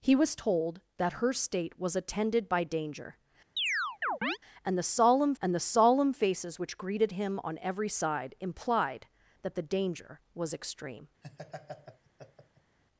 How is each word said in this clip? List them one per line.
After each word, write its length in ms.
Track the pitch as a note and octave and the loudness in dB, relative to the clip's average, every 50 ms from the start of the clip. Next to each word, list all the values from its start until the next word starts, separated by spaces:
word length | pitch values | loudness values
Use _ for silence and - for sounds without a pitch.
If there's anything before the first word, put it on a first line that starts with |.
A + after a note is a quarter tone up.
| - | 6
He 120 | C4 C4+ | 4 6
was 200 | C4 D#4+ - - | 6 6 4 2
told 460 | - - A3+ F#3 E3 D#3+ E3+ E3 F#3 _ _ _ | 2 2 2 2 2 2 0 -4 -8 _ _ _
that 240 | - F3+ F3 - - | -2 -2 -2 0 0
her 100 | A#3 B3+ | 0 0
state 460 | B3+ - - - - F3+ E3 E3 - | 2 0 -2 0 0 -2 -2 -4 -6
was 180 | - F3 F3+ D#3+ | -4 -4 0 0
attended 540 | F#3 F3 - - G3+ A3 A3 G#3+ A#3 G3+ F3+ | -2 -2 -2 -2 -2 -2 2 0 0 0 2
by 140 | F3+ F3 F3 | 0 0 0
danger; 560 | D3+ E3 D#3+ D#3 D3+ C#3+ C3+ C3 - - _ _ _ _ - - _ _ - - - - - - - A5 - - C6 F#5+ C5 A4+ C4 F4+ - - - - - _ | 0 -2 -4 -4 -4 -8 -10 -12 -14 -16 _ _ _ _ -20 -20 _ _ -4 -4 -2 -2 -2 -4 -6 -6 -6 -4 -4 -4 -2 -4 -4 -4 -6 -10 -20 -20 -10 _
and 100 | F#3+ F#3 | -2 -2
the 140 | F3+ E3 - | 0 0 2
solemn 440 | - - A3+ A#3 B3 C4+ D4 D4 C4+ - | 4 6 6 6 8 6 4 2 0 0
and 100 | - F3+ F3 | 0 0 0
the 140 | E3 - | 0 0
solemn 460 | - - A3+ A3 A#3+ B3+ C4+ C#4+ C#4 | 2 4 6 8 8 6 6 4 2
faces 460 | B3+ - G#3+ G3 F3+ - - F3 - | 2 2 0 0 0 -2 -6 -10 -6
which 180 | - F3+ - - | -6 -6 -8 -6
greeted 360 | - G3 F#3 G3+ G#3+ A3 G#3 | -8 -6 -4 2 2 2 0
him 280 | F3+ F#3 G#3 G3 G3 G3 - | 2 -4 -2 -2 -4 -4 -4
on 160 | - D#3+ D#3 | -6 -8 -6
every 300 | - F#3 F#3 F#3+ G#3+ G#3 | -6 -6 -4 -4 -4 -2
side 440 | - - F3 D#3 D3+ C#3+ B2+ C3 - _ | -2 0 0 0 -2 -2 -4 -8 -10 _
implied 680 | F#3+ F#3 E3 - - - A#3 A3 E3 C#3 C3 A2+ - _ _ _ _ _ _ _ - | -8 -8 -8 -6 -2 0 2 2 2 0 -4 -10 -16 _ _ _ _ _ _ _ -10
that 100 | F#3 - | -6 -6
the 80 | - | -6
danger 580 | E3 D3 F#3+ F#3+ G3 F#3 E3+ - - - - - _ _ _ | -4 -2 0 0 0 0 -2 -6 -10 -18 -20 -20 _ _ _
was 200 | E3+ E3+ D#3 D#3+ | -6 -4 -4 -4
extreme. 540 | - - - - - D#3 C3+ A#2+ G#2+ D3+ - _ _ - C#3+ - - D3+ - - D3+ - - D3 - - - - _ _ _ _ _ C#3 - _ - - _ _ _ _ _ _ _ _ _ _ | -6 -8 -10 -10 -10 -12 -14 -14 -16 -18 -20 _ _ -20 -20 -16 -16 -16 -14 -14 -16 -14 -16 -18 -18 -18 -20 -20 _ _ _ _ _ -20 -20 _ -20 -20 _ _ _ _ _ _ _ _ _ _